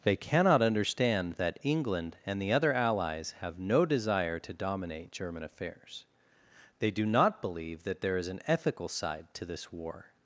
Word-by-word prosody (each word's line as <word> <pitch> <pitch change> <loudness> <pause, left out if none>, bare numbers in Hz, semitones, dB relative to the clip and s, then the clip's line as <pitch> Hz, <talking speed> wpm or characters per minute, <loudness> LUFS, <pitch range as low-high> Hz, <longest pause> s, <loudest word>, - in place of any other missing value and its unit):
They 100 -2 +5
cannot 175 - +5
understand 110 -4 +2
that 85 -1 -2
England 110 - -1
and 100 0 -3
the 100 +2 -1
other 145 +3 +5
Allies 100 -11 0
have 90 -1 -8
no 105 - +4
desire 105 - +1
to - - -11
dominate 90 -4 -6
German 85 -3 -7
affairs. 75 - -11 0.7
They 110 - +2
do 110 0 -1
not 210 - +4
believe 80 -1 -7
that 95 0 -5
there 95 -1 0
is 90 -1 -3
an 95 +1 -7
ethical 160 -1 0
side 80 +2 -4
to - - -8
this - - -9
war. 85 -1 -11
95 Hz, 170 wpm, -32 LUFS, 85-115 Hz, 0.7 s, They